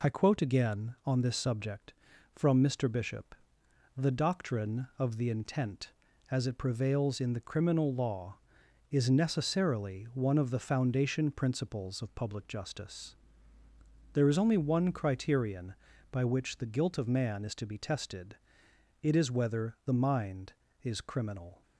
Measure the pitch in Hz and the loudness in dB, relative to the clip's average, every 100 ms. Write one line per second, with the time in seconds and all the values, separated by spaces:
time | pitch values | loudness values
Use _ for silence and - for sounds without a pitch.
0 | 143 - 190 208 143 131 117 104 113 - | 0 4 4 4 4 2 2 -2 -6 -6
1 | - 127 123 - 135 107 107 101 - _ | 0 2 2 0 -2 -2 -6 -10 -14 _
2 | _ - _ - 151 131 139 - 131 117 | _ -20 _ 0 4 6 4 2 -2 0
3 | 110 107 - - _ _ _ _ _ - | -4 -8 -14 -20 _ _ _ _ _ -2
4 | 139 127 156 180 - 120 107 113 127 - | 0 2 0 0 -4 -2 0 -4 -6 -4
5 | 131 110 120 110 104 - 113 95 - _ | -4 0 -2 -2 -4 -4 -4 -6 -14 _
6 | _ _ - 131 123 123 131 113 135 139 | _ _ -4 -2 -2 -2 -2 0 2 2
7 | 143 127 127 120 - 160 170 165 147 127 | 0 0 -2 -2 -2 0 2 4 2 0
8 | 123 95 90 - _ _ _ _ _ 143 | -2 -4 -8 -16 _ _ _ _ _ 0
9 | 120 131 165 - - 190 185 113 101 95 | 4 4 4 0 -2 0 0 0 -4 -8
10 | 113 127 131 147 131 123 - 131 127 127 | -10 -2 2 2 2 -2 0 2 2 2
11 | 135 - 151 - 131 123 117 107 95 95 | 0 0 -2 2 0 0 -4 -6 -8 -8
12 | 110 - 113 104 - 107 95 - 101 - | -10 -6 -6 -6 -10 -10 -10 -12 -14 -14
13 | - - - - - - - - - - | -18 -20 -20 -20 -20 -20 -20 -20 -20 -20
14 | - 147 143 147 220 214 147 165 180 175 | -4 4 4 4 4 2 2 2 2 0
15 | 151 127 - 139 110 95 90 - - - | 0 0 2 0 0 -6 -12 -16 -20 -20
16 | - 131 123 131 127 - 117 117 175 165 | -8 -2 2 0 -2 -8 -6 0 0 0
17 | 117 127 123 101 104 - 107 104 - 151 | 0 2 2 -2 -6 -8 -8 -8 -4 -4
18 | - 95 95 - _ _ _ _ _ _ | -4 -10 -12 -20 _ _ _ _ _ _
19 | 151 156 139 123 120 113 113 - - 127 | 2 2 2 0 0 -2 -4 -6 0 2
20 | 135 135 101 95 95 - _ _ 127 107 | 4 2 -2 -8 -12 -18 _ _ -6 -6
21 | - 139 110 95 87 - _ | -4 -4 -4 -8 -14 -20 _